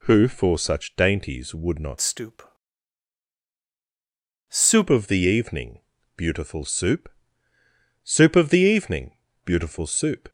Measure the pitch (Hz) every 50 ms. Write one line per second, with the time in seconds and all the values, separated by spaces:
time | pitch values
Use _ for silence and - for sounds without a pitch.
0 | - - 113 104 107 127 - - - 92 85 78 - - 80 - - - _ -
1 | 90 95 101 98 - - 67 62 64 - - 80 82 87 80 73 78 71 - -
2 | - - - - 120 113 _ - - _ _ _ _ _ _ _ _ _ _ _
3 | _ _ _ _ _ _ _ _ _ _ _ _ _ _ _ _ _ _ _ _
4 | _ _ _ _ _ _ _ _ _ _ - - - - - 220 202 - 147 117
5 | 101 - 101 92 90 90 104 117 113 - - 73 60 58 57 - _ _ _ _
6 | _ _ _ - 82 82 76 - 76 - - 80 71 - - - 95 90 139 180
7 | _ - _ _ _ _ _ _ _ _ _ _ _ _ _ _ _ _ _ _
8 | _ - - - 156 160 - 180 160 143 - 180 185 196 220 208 - - 90 71
9 | 64 58 _ _ _ _ _ _ _ - 85 85 85 78 - - 82 - - -
10 | - 156 127 - _ -